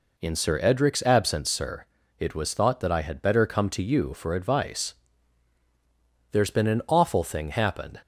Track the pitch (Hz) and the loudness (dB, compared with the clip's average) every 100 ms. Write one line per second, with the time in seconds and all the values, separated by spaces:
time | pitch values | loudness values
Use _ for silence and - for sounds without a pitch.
0 | _ _ 87 80 - 76 101 127 143 - | _ _ -4 -2 0 2 2 4 2 2
1 | 127 123 - 78 67 - - 69 - _ | 4 4 4 -4 -4 -4 -6 -10 -16 _
2 | _ _ 80 80 76 - 110 127 90 82 | _ _ -6 -4 -4 2 0 2 0 0
3 | 76 71 98 113 110 - 101 - 95 143 | -2 -2 2 2 2 2 0 -2 0 0
4 | 71 - 82 90 95 135 85 - - - | -2 -6 -4 -4 0 -2 -2 -6 -8 -10
5 | _ _ _ _ _ _ _ _ _ _ | _ _ _ _ _ _ _ _ _ _
6 | _ _ _ 104 104 - 110 113 - 165 | _ _ _ 0 2 2 2 0 2 2
7 | - 92 82 80 76 117 104 - 69 - | 4 2 -2 -6 -4 0 0 -2 -12 -14